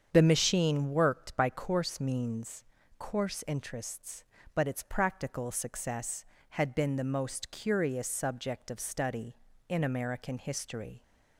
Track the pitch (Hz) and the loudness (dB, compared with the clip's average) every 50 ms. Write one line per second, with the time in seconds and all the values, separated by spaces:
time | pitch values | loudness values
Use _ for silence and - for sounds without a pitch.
0 | _ _ - 170 160 160 160 151 - - - 180 165 156 147 143 143 139 139 160 | _ _ 8 8 10 10 8 6 4 4 4 4 4 4 4 2 0 2 4 6
1 | 165 143 135 - - - - - 131 127 - - - - 180 180 165 - - - | 6 6 4 2 -8 -6 2 2 2 2 2 -4 -4 0 0 0 0 -2 -4 -4
2 | 135 135 131 127 120 120 113 113 117 - - - _ - _ _ _ _ - _ | -2 -2 0 -2 -2 -2 -4 -4 -6 -8 -14 -16 _ -20 _ _ _ _ -16 _
3 | - - - 208 202 190 - - - - 151 139 - - - 117 - - - - | -10 -4 -2 -2 -2 -2 -4 -8 -6 -4 -4 -4 -4 -6 -10 -8 -8 -10 -12 -12
4 | - - - - - _ _ - - - _ 160 151 139 135 - - _ - - | -14 -14 -16 -16 -18 _ _ -20 -20 -4 _ 0 0 0 -2 -6 -8 _ 0 2
5 | 196 185 - - - - - 135 123 123 - - - 123 - - - 131 120 117 | 2 2 0 -4 -8 -6 -4 -4 -6 -4 -4 -6 -6 -6 -8 -6 -6 -4 -4 -4
6 | 117 - - - - - - - - _ - - 151 135 123 156 147 143 139 135 | -6 -6 -8 -10 -12 -18 -20 -20 -20 _ -2 -2 -2 0 2 0 0 2 0 0
7 | 131 131 135 139 135 127 - - - - - - - 214 208 196 170 139 127 127 | 0 0 0 -2 -2 -4 -6 -10 -12 -12 -14 -6 -2 0 2 2 2 2 0 -2
8 | 120 - - - - 135 127 123 - 135 120 - - - 123 - - - - - | -4 -4 -4 -2 -2 -2 -2 -2 -4 -6 -6 -6 -6 -10 -8 -8 -8 -6 -2 -2
9 | 139 127 113 113 113 117 - - - - - - _ - 180 165 151 135 127 127 | -2 -2 -2 -4 -8 -8 -12 -16 -20 -20 -20 -20 _ -2 0 2 2 2 0 0
10 | 123 123 123 - - - 131 127 - 147 139 - - - - 113 107 120 120 117 | -2 -2 -4 -4 -6 -8 -8 -6 -6 -6 -6 -6 -6 -8 -8 -8 -8 -10 -12 -16
11 | _ _ _ _ _ _ _ | _ _ _ _ _ _ _